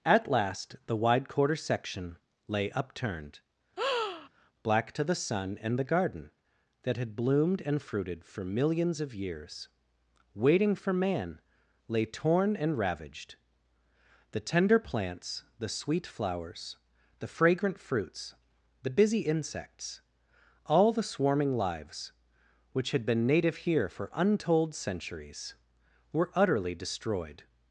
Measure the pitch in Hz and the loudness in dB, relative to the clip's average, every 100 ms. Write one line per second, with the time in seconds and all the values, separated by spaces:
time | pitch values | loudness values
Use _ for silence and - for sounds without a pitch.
0 | 156 214 - 127 98 95 - - - 113 | 6 4 4 2 2 -4 -12 -16 -4 2
1 | 113 123 135 - 143 156 - 110 - 101 | 4 4 2 0 2 0 -2 -4 -4 -8
2 | 87 85 _ _ - 104 101 131 131 - | -8 -10 _ _ -4 -2 0 -2 -6 -4
3 | 120 82 73 - _ _ _ - 523 494 | -4 -4 -10 -18 _ _ _ -6 -2 -2
4 | 427 330 285 _ _ _ 110 110 113 - | -4 -8 -18 _ _ _ 2 2 2 -4
5 | 151 175 - 104 95 104 113 123 131 165 | -2 -2 -2 -4 -4 -4 -2 -2 0 0
6 | 175 82 73 _ _ _ _ _ 127 117 | 0 -4 -14 _ _ _ _ _ -6 -4
7 | 117 104 120 139 165 190 147 147 - 107 | -4 -2 2 4 2 0 -2 -4 -2 -4
8 | 92 82 - - 92 107 151 165 170 151 | -4 -8 -10 -8 -4 0 0 2 0 -2
9 | 147 107 95 78 76 - - _ _ _ | -6 -6 -6 -6 -12 -16 -18 _ _ _
10 | _ _ _ 101 131 180 208 190 - 180 | _ _ _ 2 4 4 4 0 0 0
11 | 190 170 87 78 _ _ _ _ - 113 | 0 0 -4 -8 _ _ _ _ -2 0
12 | 110 - 156 175 202 202 156 135 95 82 | 0 -2 2 2 2 0 -2 0 -2 -2
13 | 73 - - - _ _ _ _ _ _ | -8 -14 -18 -20 _ _ _ _ _ _
14 | _ _ _ 107 - 170 196 226 - 117 | _ _ _ -8 0 2 6 4 2 -2
15 | 92 90 - - _ _ 107 - - 170 | -2 -6 -10 -12 _ _ -8 -6 -2 -2
16 | - - 101 87 85 - - - _ _ | -4 -4 -4 -2 -6 -12 -14 -16 _ _
17 | _ _ 113 - 165 175 202 165 - 120 | _ _ -12 4 4 6 0 -2 -2 -2
18 | 90 - - - _ _ _ _ 131 127 | -2 -10 -16 -18 _ _ _ _ -2 4
19 | 214 220 147 160 143 90 78 _ - - | 4 4 0 0 -2 -10 -10 _ -16 -16
20 | _ _ _ _ _ _ - 160 220 226 | _ _ _ _ _ _ 2 6 6 4
21 | 202 - 139 139 143 123 95 82 73 - | -4 0 2 2 2 0 0 -2 -10 -14
22 | - _ _ _ _ _ _ 131 127 135 | -14 _ _ _ _ _ _ -4 -2 -2
23 | 113 113 120 160 165 156 - 156 92 - | 0 2 4 4 2 -2 0 0 0 -4
24 | 101 - 175 - - 160 160 - - 90 | -8 0 2 2 2 2 2 -4 -6 -6
25 | - 82 73 71 - - _ _ _ _ | -6 -10 -12 -14 -14 -16 _ _ _ _
26 | _ 151 170 175 196 120 90 85 95 - | _ -2 0 2 4 4 0 -6 -8 -6
27 | 113 98 78 71 - _ _ | -4 -4 -4 -12 -20 _ _